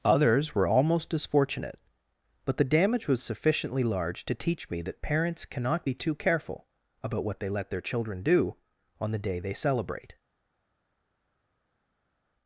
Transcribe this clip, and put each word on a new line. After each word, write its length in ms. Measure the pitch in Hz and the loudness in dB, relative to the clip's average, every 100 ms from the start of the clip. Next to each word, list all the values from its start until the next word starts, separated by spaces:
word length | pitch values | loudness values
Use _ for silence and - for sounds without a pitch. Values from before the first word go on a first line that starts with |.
Others 520 | - 147 139 123 151 | 4 6 6 4 2
were 100 | 101 | 0
almost 480 | 90 113 151 170 - | 4 4 4 0 0
as 140 | 156 - | -4 2
fortunate, 500 | 147 139 - 65 - _ _ _ _ _ _ | 2 2 -2 -8 -10 _ _ _ _ _ _
but 140 | - - | -6 0
the 60 | |
damage 440 | 135 156 196 240 - | 2 4 2 0 0
was 140 | 123 | -2
sufficiently 640 | - 110 156 156 - 131 | -2 0 0 0 -2 0
large 420 | 120 95 87 - | 0 0 -2 -4
to 100 | - | -6
teach 320 | - - 170 - | -4 -2 -4 -4
me 100 | 85 | -6
that 220 | 85 - | -6 -6
parents 420 | - 151 170 170 | -2 0 -2 -4
cannot 400 | - - 123 165 | -8 -4 -2 -2
be 100 | - | -2
too 220 | 127 165 | -2 -4
careful 520 | 151 190 165 - - _ _ _ _ | -2 0 0 -4 -12 _ _ _ _
about 220 | 113 113 | -4 -2
what 160 | 95 98 | -2 -4
they 80 | 98 | -4
let 200 | 101 98 | -4 -4
their 120 | - | -6
children 420 | - 120 110 92 | -4 -4 -4 -4
do 320 | 110 175 90 - _ _ _ _ | 2 2 2 -4 _ _ _ _
on 100 | 110 | -4
the 80 | 107 | -2
day 220 | 101 90 | -2 -4
they 120 | 95 | -4
celebrate." 600 | 101 143 127 98 - - - _ _ _ _ _ _ _ _ _ _ _ _ _ _ _ _ _ _ _ _ _ _ | -4 0 -2 -2 -8 -10 -20 _ _ _ _ _ _ _ _ _ _ _ _ _ _ _ _ _ _ _ _ _ _